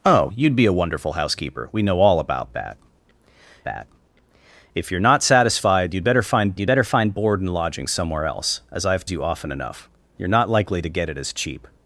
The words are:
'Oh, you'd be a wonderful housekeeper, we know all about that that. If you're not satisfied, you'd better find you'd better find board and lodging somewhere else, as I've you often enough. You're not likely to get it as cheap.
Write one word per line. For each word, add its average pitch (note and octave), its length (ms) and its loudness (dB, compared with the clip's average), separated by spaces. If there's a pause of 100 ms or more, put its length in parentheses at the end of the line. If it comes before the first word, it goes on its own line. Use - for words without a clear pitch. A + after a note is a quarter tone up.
'Oh, G2 320 4
you'd C#3 200 2
be A#2+ 100 4
a G2 80 4
wonderful D#2+ 400 -2
housekeeper, D2 580 -6
we G#2+ 120 -2
know F#2+ 160 0
all F#2+ 200 6
about C2+ 340 -4
that G1+ 240 -10 (880)
that. G#1 220 -10 (880)
If - 160 -4
you're F2+ 100 -2
not C3 220 4
satisfied, G2 720 4
you'd F#2 100 -2
better A#2+ 200 4
find G2+ 360 0
you'd G2+ 100 0
better B2+ 180 4
find G#2+ 300 0
board G#2 260 0
and F#2 80 -4
lodging E2 400 -4
somewhere D#2+ 380 -4
else, - 340 -6 (100)
as - 140 -6
I've F#2 260 0
you D2+ 140 -4
often D#2 280 -4
enough. C2+ 380 -10 (280)
You're F#2 100 -6
not A2 220 2
likely G2+ 320 0
to E2 60 -6
get D#2+ 220 -2
it C#2+ 80 -8
as C#2 160 -8
cheap. - 320 -10 (200)